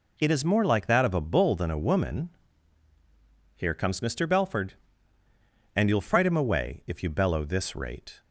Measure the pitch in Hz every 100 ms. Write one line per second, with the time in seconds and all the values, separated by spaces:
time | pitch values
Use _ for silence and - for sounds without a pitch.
0 | _ _ 151 151 151 214 202 110 - 120
1 | 127 90 78 123 190 90 85 76 90 185
2 | 104 85 170 _ _ _ _ _ _ _
3 | _ _ _ _ _ _ 87 80 92 95
4 | 117 - 165 185 190 110 95 - _ _
5 | _ _ _ _ _ _ _ - 104 104
6 | - 170 185 165 127 78 62 62 - 73
7 | 90 76 95 80 76 92 - - 62 60
8 | - - _